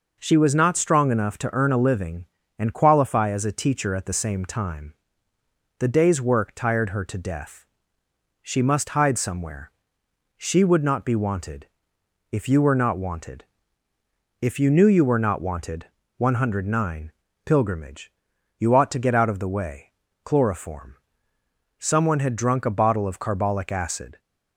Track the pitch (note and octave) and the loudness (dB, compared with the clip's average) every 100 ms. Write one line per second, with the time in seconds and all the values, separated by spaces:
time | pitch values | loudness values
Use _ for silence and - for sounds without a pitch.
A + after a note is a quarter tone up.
0 | _ _ - D#3+ D3+ D3 E3+ E3+ - D#3 | _ _ 2 4 4 4 2 0 2 2
1 | C#3 A2+ G#2 - - A#2+ C#3 B2+ C3 A#2 | 4 0 -2 -4 -6 0 0 2 2 0
2 | E2+ E2+ F2 _ _ - A2 - D#3 D3+ | -4 -10 -14 _ _ -6 -6 4 4 6
3 | C3 A#2 G#2+ G2+ G#2+ G2+ C#3+ B2+ G2+ F#2+ | 2 0 0 -2 -6 -4 -4 -2 -4 -4
4 | F#2+ F#2 A2+ G2 F2+ A#2 F#2+ D2+ D2 _ | -4 -6 -4 -4 -6 -6 -6 -8 -14 _
5 | _ _ _ _ _ _ _ _ B2+ D3 | _ _ _ _ _ _ _ _ 0 4
6 | F3 D3+ A#2+ A#2+ G2+ - A#2+ A2+ G#2+ G2+ | 4 2 2 0 0 -4 -2 0 -2 -4
7 | F2+ G2 F#2 D#2 D#2 - _ _ _ _ | -6 -8 -8 -8 -12 -20 _ _ _ _
8 | _ _ _ _ - C3+ B2+ C#3+ - D3 | _ _ _ _ -6 0 2 0 0 2
9 | D3 A#2+ - F2+ E2 C#2+ D2 _ _ _ | 2 0 -4 -6 -10 -12 -18 _ _ _
10 | _ _ _ _ - E3+ F#3+ F3 C#3+ C3+ | _ _ _ _ 0 2 4 4 2 -2
11 | - A2+ G2+ F#2+ - C#2+ - _ _ _ | 0 0 0 -4 -8 -14 -18 _ _ _
12 | _ _ _ G#2+ - C#3 D3 C3 B2 F#2 | _ _ _ -6 2 4 4 2 0 -2
13 | F#2 E2 - C2 _ _ _ _ _ _ | -6 -8 -10 -18 _ _ _ _ _ _
14 | _ _ _ _ B2 - C#3 D3+ G#3+ F#3+ | _ _ _ _ -6 0 4 6 8 6
15 | C3+ A#2 A2 G2 F2+ F2 E2 E2 - _ | 4 2 0 -2 -4 -6 -8 -10 -12 _
16 | _ _ A#2+ A#2+ B2+ G2+ F#2+ A2+ G2 D#2 | _ _ 0 0 0 -2 -2 -2 -2 -6
17 | D#2 _ _ _ - D#3 G#2 E2+ C#2 C#2 | -14 _ _ _ 0 0 2 -4 -10 -18
18 | - _ _ _ _ _ A2 B2+ C#3 B2+ | -20 _ _ _ _ _ 2 4 2 -2
19 | B2 A#2 A2+ G2 F#2+ G2 E2+ C#2 _ _ | 0 2 0 -2 -4 -4 -6 -10 _ _
20 | _ _ - D3 A#2+ F2 - D2 C2 - | _ _ -2 0 0 -2 -10 -14 -18 -20
21 | _ _ _ _ _ _ _ _ - D#3 | _ _ _ _ _ _ _ _ -2 2
22 | D#3+ D3+ C3+ A2 A#2+ B2+ A#2+ G#2 A2 A2 | 2 2 0 0 0 0 -2 2 2 2
23 | G2+ F2+ - G2 G2+ G2+ F2+ F#2+ F2 - | -2 -4 -4 -2 0 -2 -4 -4 -4 -8
24 | B1+ - _ _ _ | -12 -20 _ _ _